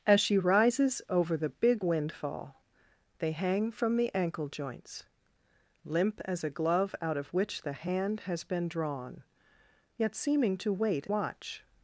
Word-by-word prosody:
As 205 -1 +8
she 205 -1 +4
rises 235 +8 +4
over 175 -3 +2
the 155 0 -2
big 235 -1 +2
windfall, 155 -3 -3 0.6
they 160 -1 -1
hang 190 +6 0
from 230 +1 0
the 240 0 +1
ankle 170 -4 -1
joints, 140 -3 -9 0.8
limp 180 +7 0
as 180 -2 -4
a 155 - -1
glove 170 +6 +1
out 160 -2 -1
of 140 +2 -6
which 190 +3 -1
the 145 - -4
hand 185 +7 -2
has 175 -3 -4
been 175 -2 -2
drawn, 145 -6 -5 0.7
yet 220 -1 0
seeming 280 -10 +2
to 210 0 0
wait 195 -8 -1
watch. 210 -1 -4
185 Hz, 150 wpm, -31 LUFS, 160-210 Hz, 0.8 s, As